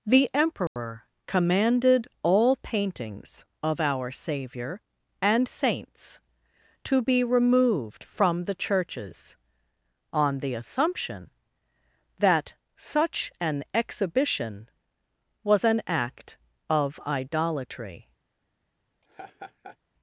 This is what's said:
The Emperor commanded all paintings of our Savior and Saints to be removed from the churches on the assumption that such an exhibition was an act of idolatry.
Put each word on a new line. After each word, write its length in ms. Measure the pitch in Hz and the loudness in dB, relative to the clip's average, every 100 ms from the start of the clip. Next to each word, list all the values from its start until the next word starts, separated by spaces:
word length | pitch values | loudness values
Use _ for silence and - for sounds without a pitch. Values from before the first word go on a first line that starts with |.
The 260 | - 262 269 | 6 4 4
Emperor 680 | 285 320 - 180 - 117 113 _ _ - | 2 0 0 -4 -4 -8 -10 _ _ -2
commanded 800 | 185 175 185 220 247 254 254 233 _ | 2 4 4 2 4 4 4 2 _
all 320 | 165 196 240 | 2 4 4
paintings 920 | 269 - 214 202 - 110 101 - - - _ | 2 -2 -2 -2 -4 -8 -8 -14 -18 -20 _
of 180 | 160 156 | -2 0
our 300 | 151 135 127 | 0 0 -4
Savior 720 | - - 143 131 123 123 190 _ _ _ _ | -6 -4 -6 -6 -8 -8 -10 _ _ _ _
and 260 | 202 233 254 | 2 2 0
Saints 720 | - 254 135 - - - - _ _ _ _ _ _ | -2 -2 -2 -8 -18 -18 -18 _ _ _ _ _ _
to 160 | - 262 | 0 0
be 240 | 233 247 | 2 0
removed 800 | 247 247 247 247 254 180 110 - | 2 2 4 4 4 2 -4 -12
from 400 | - - 190 170 | -20 0 2 2
the 100 | 175 | -4
churches 800 | 190 - 196 175 - 98 - - - _ _ _ _ _ _ _ | -4 0 0 -2 -8 -10 -12 -14 -16 _ _ _ _ _ _ _
on 260 | 151 147 139 | 0 0 0
the 160 | 135 | -4
assumption 760 | 120 - - 320 349 - 101 87 _ _ _ _ _ _ _ _ _ | -6 -6 0 0 -2 -8 -10 -12 _ _ _ _ _ _ _ _ _
that 380 | 202 165 - _ _ - | 4 4 0 _ _ -20
such 560 | - 302 320 - - _ | -2 0 0 -2 -8 _
an 240 | 170 143 - | -2 -2 -2
exhibition 960 | 226 - - 185 254 285 - 113 101 110 _ _ _ _ _ _ _ | -4 -4 -4 0 2 0 -2 -6 -8 -16 _ _ _ _ _ _ _
was 220 | 208 208 | 2 4
an 160 | 226 226 | 4 0
act 520 | - 160 123 - - - _ _ - | 0 -2 -2 -8 -20 -20 _ _ -2
of 320 | 156 143 - | 0 0 -4
idolatry. 1000 | - 139 131 156 165 156 127 - 107 87 _ _ _ _ _ _ _ _ _ _ _ - 156 _ - _ - - _ _ | -4 -4 -2 -2 -2 -2 -6 -10 -12 -14 _ _ _ _ _ _ _ _ _ _ _ -20 -20 _ -20 _ -20 -20 _ _